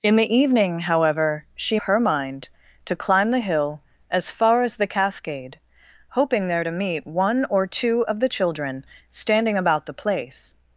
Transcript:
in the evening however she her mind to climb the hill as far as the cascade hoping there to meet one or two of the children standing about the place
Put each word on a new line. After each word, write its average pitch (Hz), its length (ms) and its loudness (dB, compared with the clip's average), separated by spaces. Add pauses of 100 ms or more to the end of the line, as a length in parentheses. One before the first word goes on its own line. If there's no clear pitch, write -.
in 214 120 6
the 220 200 2
evening 233 440 2
however 156 640 0 (100)
she - 240 0
her 202 180 0
mind 143 500 -2 (360)
to - 100 -4
climb 196 380 2
the 254 80 0
hill 151 400 -2 (280)
as 180 220 -2
far 233 320 2
as 240 140 -2
the 208 100 0
cascade 151 720 -4 (520)
hoping 240 380 0
there 170 160 0
to 165 60 -2
meet 170 360 -4
one 196 420 0
or 190 180 0
two 233 420 0
of 214 120 -4
the 254 80 2
children 151 560 -4 (240)
standing 220 480 0
about 175 300 2
the 147 80 -10
place 151 600 -6 (220)